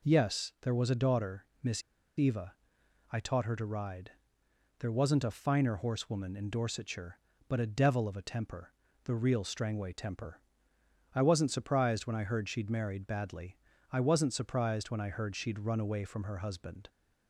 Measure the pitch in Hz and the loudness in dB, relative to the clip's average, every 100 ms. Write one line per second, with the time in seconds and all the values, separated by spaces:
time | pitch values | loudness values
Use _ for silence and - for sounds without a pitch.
0 | 143 156 107 - - _ 131 123 123 123 | 6 6 6 -2 -8 _ 0 2 2 2
1 | 131 123 101 95 _ _ 127 110 - _ | 4 2 0 -8 _ _ -4 -4 -8 _
2 | _ - 139 107 92 - _ _ _ _ | _ 2 2 2 -8 -16 _ _ _ _
3 | _ 117 - 131 117 113 107 107 101 92 | _ -6 0 0 0 -2 -2 -4 -4 -8
4 | 92 - _ _ _ _ _ _ 120 113 | -14 -20 _ _ _ _ _ _ -2 2
5 | 139 147 123 - - 143 131 104 120 113 | 4 4 2 -2 2 4 4 2 -2 -4
6 | - 101 95 98 101 113 117 - 107 - | -4 -4 -4 -4 -2 -2 -2 -4 -8 -10
7 | 87 - _ _ _ 127 113 104 139 127 | -10 -16 _ _ _ 0 0 4 4 6
8 | 107 98 - 117 110 87 - _ _ _ | 0 -4 -6 -6 -4 -8 -14 _ _ _
9 | - 117 127 120 95 - 110 107 95 - | -4 2 4 2 0 -4 -2 -2 -4 -6
10 | 107 90 95 - _ _ _ _ _ _ | -6 -6 -10 -14 _ _ _ _ _ _
11 | _ 127 139 160 147 - - 139 123 110 | _ 2 4 6 4 0 0 2 4 2
12 | - 113 101 117 104 - 104 113 107 98 | -2 -4 -2 -2 -2 -4 -2 -2 -2 -4
13 | 98 104 101 85 90 - _ _ _ 131 | -4 -4 -4 -8 -12 -14 _ _ _ 0
14 | 127 160 147 - 120 131 117 110 - 113 | 4 4 2 0 -2 0 0 0 -2 -4
15 | 101 95 107 95 117 107 107 113 104 104 | -4 -4 -6 -4 -6 -4 -2 0 0 -2
16 | 98 110 101 98 107 92 92 92 - _ | -4 -6 -6 -6 -6 -6 -10 -14 -18 _
17 | _ _ | _ _